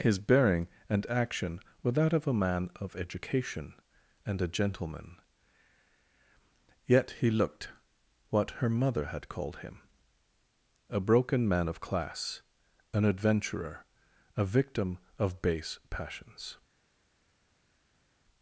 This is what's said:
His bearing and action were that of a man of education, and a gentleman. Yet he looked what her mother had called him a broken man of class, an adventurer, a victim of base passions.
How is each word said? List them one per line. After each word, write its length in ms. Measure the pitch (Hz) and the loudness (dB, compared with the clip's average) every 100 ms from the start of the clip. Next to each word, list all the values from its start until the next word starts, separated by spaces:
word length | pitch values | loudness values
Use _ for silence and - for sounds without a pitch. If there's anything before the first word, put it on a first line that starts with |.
His 160 | 120 98 | 2 2
bearing 500 | 104 131 120 85 85 - - | 4 6 6 4 0 -10 -2
and 160 | 101 101 | -2 0
action 480 | 123 117 - 90 85 - _ | -2 -2 -4 -6 -8 -14 _
were 80 | 123 | -2
that 200 | 131 156 | 2 2
of 160 | 160 147 | 2 0
a 120 | 117 | 2
man 320 | 92 90 90 - | 2 0 -2 -6
of 180 | 98 | -10
education, 800 | 92 87 87 - 131 127 - 71 - _ _ _ _ | -8 -8 -8 -2 -2 -2 -8 -10 -16 _ _ _ _
and 160 | - 98 | -6 -2
a 60 | 87 | -2
gentleman. 760 | 85 101 101 80 73 76 85 _ _ _ _ _ _ _ _ _ _ _ _ _ _ _ _ - | 0 -2 -2 -8 -8 -14 -20 _ _ _ _ _ _ _ _ _ _ _ _ _ _ _ _ 4
Yet 240 | 123 - - | 4 4 -2
he 80 | 120 | 0
looked 400 | 110 87 - - - _ _ _ _ _ | 2 0 -2 -16 -16 _ _ _ _ _
what 320 | 107 104 - | 0 0 -2
her 80 | 117 | -2
mother 360 | 117 135 110 | 0 0 0
had 240 | 73 76 - | -4 -8 -8
called 280 | - 73 - | -8 -6 -8
him 300 | - - _ _ _ _ _ _ _ _ _ _ _ | -14 -16 _ _ _ _ _ _ _ _ _ _ _
a 100 | 104 | -4
broken 480 | 98 117 123 127 113 | 4 4 4 0 2
man 200 | 87 85 | 2 0
of 140 | 85 | -4
class, 600 | - 92 73 - - - _ _ _ _ _ | -4 -4 -4 -8 -10 -12 _ _ _ _ _
an 100 | 107 | 2
adventurer, 800 | 104 95 107 107 - 90 80 78 - _ _ _ _ | 2 2 2 2 0 -6 -6 -10 -20 _ _ _ _
a 80 | - | -2
victim 540 | 98 117 135 - 95 90 _ - | 2 2 2 -2 -2 -4 _ -2
of 200 | 98 90 | -2 2
base 380 | 90 80 - - _ | 0 0 -6 -14 _
passions. 680 | - 80 - - - - - _ _ _ _ _ _ _ _ _ _ _ _ _ _ _ _ _ _ | -8 -8 -12 -16 -16 -16 -16 _ _ _ _ _ _ _ _ _ _ _ _ _ _ _ _ _ _